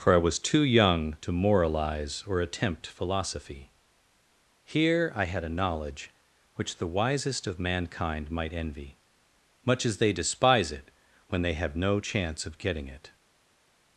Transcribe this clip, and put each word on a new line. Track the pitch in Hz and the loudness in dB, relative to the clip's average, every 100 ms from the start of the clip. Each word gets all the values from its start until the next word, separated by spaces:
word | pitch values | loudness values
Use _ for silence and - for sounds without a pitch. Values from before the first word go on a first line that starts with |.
For | - | 8
I | 90 | 6
was | 85 - | 6 0
too | - 151 | 0 2
young | 147 113 98 85 78 76 | 6 6 6 4 0 -6
to | - | -4
moralize | 87 101 101 82 78 78 76 73 - | 0 4 4 4 0 -2 -4 -6 -8
or | 101 92 | -4 -4
attempt | 85 - 113 80 - | -2 -2 -4 -4 -12
philosophy. | - 90 95 95 - - 69 67 _ _ _ _ _ _ _ _ _ | -8 -4 -2 -4 -8 -12 -16 -18 _ _ _ _ _ _ _ _ _
Here | - 151 160 165 165 | -4 0 2 2 0
I | 120 | -2
had | 90 92 | -2 -2
a | 80 85 | -4 -2
knowledge | 95 80 73 69 - _ _ _ _ | 0 -2 -6 -10 -18 _ _ _ _
which | - 104 - | -8 -8 -4
the | 90 | -2
wisest | 90 117 143 139 123 | 0 0 0 -4 -4
of | - 85 | -6 -4
mankind | 90 90 87 - 85 78 76 | -2 -2 -4 -4 -4 -4 -4
might | 82 80 | -4 -4
envy, | 82 80 71 69 - _ _ _ _ _ _ | -4 -6 -8 -14 -18 _ _ _ _ _ _
much | 117 123 | 0 0
as | 120 104 | 0 2
they | 110 | 0
despise | 87 82 - 127 123 82 | 2 -4 2 4 4 2
it | 64 - _ _ _ _ | -6 -14 _ _ _ _
when | 92 | 0
they | 87 | 0
have | 80 82 | 0 -2
no | 76 95 101 | 0 0 0
chance | - 107 85 78 - | 0 -2 -2 -6 -10
of | 76 | -6
getting | 98 80 67 | -4 -4 -8
it. | 69 - _ _ _ _ _ _ _ _ | -14 -20 _ _ _ _ _ _ _ _